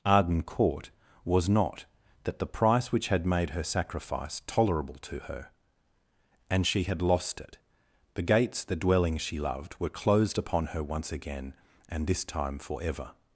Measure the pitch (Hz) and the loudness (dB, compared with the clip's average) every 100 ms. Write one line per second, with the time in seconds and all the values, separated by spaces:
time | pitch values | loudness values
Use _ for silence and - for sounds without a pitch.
0 | 101 101 85 85 - - 98 69 - _ | 6 6 6 0 -2 2 2 2 -12 _
1 | _ _ 87 90 87 107 87 - - _ | _ _ 2 2 4 2 2 -4 -20 _
2 | _ _ - - - - 110 120 127 120 | _ _ -6 -4 -6 2 4 4 2 -2
3 | - 92 87 90 85 87 80 92 85 80 | 2 0 2 2 0 -4 -2 -2 -2 -6
4 | - 67 71 - - - 110 80 67 71 | -6 -6 -6 -12 -2 2 2 2 -2 -12
5 | - 71 - 64 67 _ _ _ _ _ | -10 -10 -8 -10 -12 _ _ _ _ _
6 | _ _ _ _ _ 92 90 104 90 85 | _ _ _ _ _ 0 2 0 0 0
7 | 90 90 - - - - _ _ _ _ | 2 2 0 -12 -14 -18 _ _ _ _
8 | _ - 90 107 123 - - 87 92 92 | _ -6 2 4 2 -4 -6 0 4 4
9 | 85 78 - 78 71 65 76 - 82 - | 4 -2 -6 -4 -4 -6 -10 -8 -8 -2
10 | 110 104 107 - - 85 80 80 73 78 | 2 4 4 -2 -2 -2 -2 -6 -4 -6
11 | - 76 73 69 67 67 _ _ _ 80 | -6 -8 -8 -10 -10 -14 _ _ _ -4
12 | 78 90 - 82 69 69 - 71 82 69 | -2 -2 -2 -4 -4 -6 -8 -6 -4 -6
13 | 65 - _ | -10 -14 _